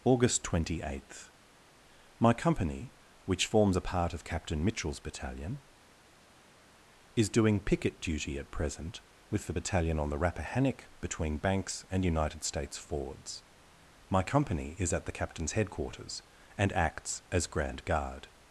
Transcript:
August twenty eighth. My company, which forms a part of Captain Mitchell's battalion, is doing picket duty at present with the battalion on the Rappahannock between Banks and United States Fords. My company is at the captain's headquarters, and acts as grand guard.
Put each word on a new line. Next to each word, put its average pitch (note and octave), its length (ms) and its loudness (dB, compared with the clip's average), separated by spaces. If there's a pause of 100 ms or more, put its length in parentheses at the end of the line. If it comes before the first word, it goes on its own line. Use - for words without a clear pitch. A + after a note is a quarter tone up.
August A#2+ 400 4
twenty E2 400 0
eighth. - 460 -10 (880)
My A#2 160 6
company, A2 640 0 (300)
which F#2 200 2
forms G2+ 320 6
a F2+ 60 4
part F2 320 0
of E2+ 100 -10
Captain D#2+ 400 -4
Mitchell's E2 380 -2
battalion, D2 580 -8 (1500)
is A2 140 4
doing A2 320 6
picket - 400 0
duty D2 380 -2
at C2+ 140 -10
present D2+ 500 -4 (280)
with G#2 160 -2
the E2 80 -6
battalion E2 460 0
on D2 120 0
the D2 80 -2
Rappahannock F2+ 720 0 (120)
between D#2 380 -2
Banks F#2+ 500 -2
and F#2 160 2
United D#2 380 2
States - 340 -6
Fords. - 640 -8 (680)
My F#2+ 120 4
company E2 560 0
is F2+ 160 0
at E2 120 -2
the - 60 -4
captain's - 420 -6
headquarters, - 680 -4 (340)
and G2 180 2
acts - 580 -2
as F2+ 160 2
grand C#2 360 -4
guard. C2+ 440 -2 (220)